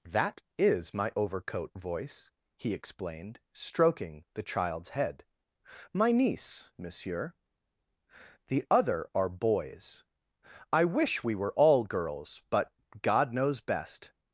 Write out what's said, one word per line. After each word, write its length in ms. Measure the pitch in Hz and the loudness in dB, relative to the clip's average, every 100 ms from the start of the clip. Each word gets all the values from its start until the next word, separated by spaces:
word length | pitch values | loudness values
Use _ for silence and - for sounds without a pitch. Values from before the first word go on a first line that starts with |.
"That 380 | 87 107 175 - _ - | 0 0 0 -4 _ 2
is 380 | 196 95 85 | 2 2 -2
my 160 | 104 104 | -2 -2
overcoat 560 | - 101 92 - 98 78 | 0 -2 -2 -4 -6 -6
voice," 560 | 95 90 85 143 - - _ _ _ | -8 -6 -6 -6 -12 -20 _ _ _
he 160 | 120 | -4
explained, 680 | 92 - - 90 80 95 120 _ | -4 -8 -8 -8 -8 -14 -16 _
stroking 720 | - - - 165 - 85 76 _ | -12 -8 4 4 2 -10 -10 _
the 80 | - | -10
child's 480 | - 107 87 82 87 | -4 -2 -2 -4 -8
head. 360 | 135 110 73 _ _ _ _ - - - | -4 -4 -6 _ _ _ _ -20 -20 -8
"My 180 | 185 233 | 0 2
niece, 600 | 240 254 - - - - | 4 2 0 -6 -10 -14
monsieur. 600 | - 87 - 95 87 156 _ _ _ _ _ _ _ _ - - _ _ | -12 -10 -8 -6 -4 -6 _ _ _ _ _ _ _ _ -20 -20 _ _
The 180 | 135 - | -2 4
other 400 | 220 156 85 78 | 4 4 -2 0
are 140 | 95 92 | 0 0
boys. 760 | 90 113 98 71 - - - _ _ _ _ - - - | 0 2 2 0 -12 -14 -14 _ _ _ _ -20 -20 0
I 140 | 156 175 | 2 4
wish 360 | 214 320 - | 2 0 0
we 140 | 120 101 | -2 0
were 160 | 101 | -2
all 320 | - 156 135 | 6 6 6
girls, 580 | 110 98 80 73 76 - _ | 4 -2 -2 -6 -10 -16 _
but 220 | 107 - _ _ 107 | 0 0 _ _ -4
God 320 | 120 110 139 | 2 4 2
knows 260 | 123 139 139 | 0 0 -2
best. 520 | - 90 78 - - _ _ | -4 -4 -4 -14 -16 _ _